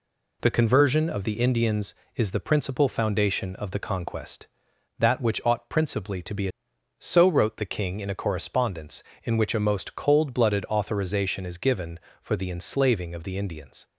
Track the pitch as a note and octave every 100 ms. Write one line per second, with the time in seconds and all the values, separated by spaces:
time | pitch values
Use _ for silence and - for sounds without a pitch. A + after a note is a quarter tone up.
0 | _ _ _ _ A#2+ - A#2 C3 C#3+ D3
1 | D#3+ A2 G2 G#2 B2 A#2+ A2+ G#2+ G2+ -
2 | _ - G#2 G2 - D3+ - C3 C#3 -
3 | A2 G#2 G#2 - F#2 F2+ G2 G2+ - F#2+
4 | F2 D#2+ C2+ - - _ _ _ _ -
5 | A2+ B2+ A#2+ - A#2+ A#2 _ - D#3+ A2+
6 | F#2+ F#2+ - G2 F#2+ - _ _ _ _
7 | - F3 F#3 D3+ A2 - G#2 - F#2 G2
8 | G2+ G2 G#2+ F2+ - C3 A#2+ E2+ D2+ -
9 | - - - A2+ A2 A2 G#2 G#2 - -
10 | - D3 D3+ B2 A2 G2+ - G#2+ G2+ G#2
11 | F#2+ G2+ G2 - F#2 F2 C3 G#2+ E2+ E2+
12 | - _ - G2+ F#2 F2 - C3+ C3+ G2
13 | E2+ E2+ F2 F#2+ G2+ D#2 C#2+ - -